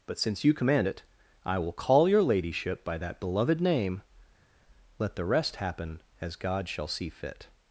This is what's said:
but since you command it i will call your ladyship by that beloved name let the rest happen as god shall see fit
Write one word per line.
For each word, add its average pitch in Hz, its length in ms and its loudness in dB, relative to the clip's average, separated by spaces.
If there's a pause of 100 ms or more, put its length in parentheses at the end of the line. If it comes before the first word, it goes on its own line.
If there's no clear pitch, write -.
but 98 140 -6
since 104 240 -2
you 151 100 6
command 127 360 2
it - 180 -4 (420)
i 95 120 0
will 85 140 -2
call 147 360 4
your 208 140 6
ladyship 92 600 0
by 82 140 -4
that 85 220 -8
beloved 113 400 0
name 110 420 0 (960)
let 107 160 -2
the 87 100 -2
rest 131 320 0
happen 82 440 -6 (200)
as 85 140 -6
god 92 320 -4
shall 76 200 -6
see 82 220 -6
fit - 380 -12 (240)